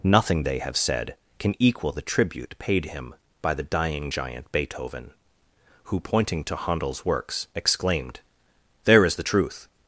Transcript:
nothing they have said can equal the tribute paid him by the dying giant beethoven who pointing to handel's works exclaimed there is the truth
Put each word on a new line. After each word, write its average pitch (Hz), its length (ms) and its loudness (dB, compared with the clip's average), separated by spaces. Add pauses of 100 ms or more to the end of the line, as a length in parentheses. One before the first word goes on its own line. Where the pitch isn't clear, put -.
nothing 95 400 4
they 67 160 -2
have 65 180 -6
said 62 380 -4 (220)
can 101 200 0
equal 117 340 2
the 73 100 -8
tribute - 560 -2
paid 92 280 -2
him 65 280 -12 (280)
by 78 120 0
the 71 100 -4
dying 73 480 -2
giant 64 400 -8
beethoven 64 600 -6 (760)
who 92 160 -2
pointing 107 440 0
to 82 120 -6
handel's 76 480 -4
works - 500 -2
exclaimed 85 640 -2 (680)
there 107 200 10
is 87 100 2
the 87 80 -6
truth - 460 -2 (180)